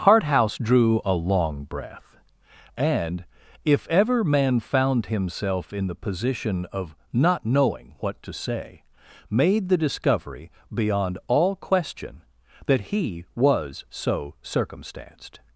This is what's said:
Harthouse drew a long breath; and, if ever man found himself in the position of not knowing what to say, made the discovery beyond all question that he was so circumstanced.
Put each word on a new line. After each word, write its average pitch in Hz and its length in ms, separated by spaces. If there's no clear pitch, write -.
Harthouse 147 560
drew 113 480
a 98 80
long 85 500
breath; - 540
and, 92 480
if 147 240
ever 220 340
man 139 380
found 131 460
himself 95 640
in 98 160
the 85 60
position 98 760
of 90 240
not 165 340
knowing 127 540
what 101 240
to 98 100
say, - 520
made 180 380
the 185 100
discovery 98 760
beyond 101 540
all 170 300
question - 680
that 127 260
he 110 320
was 101 540
so 76 540
circumstanced. - 1000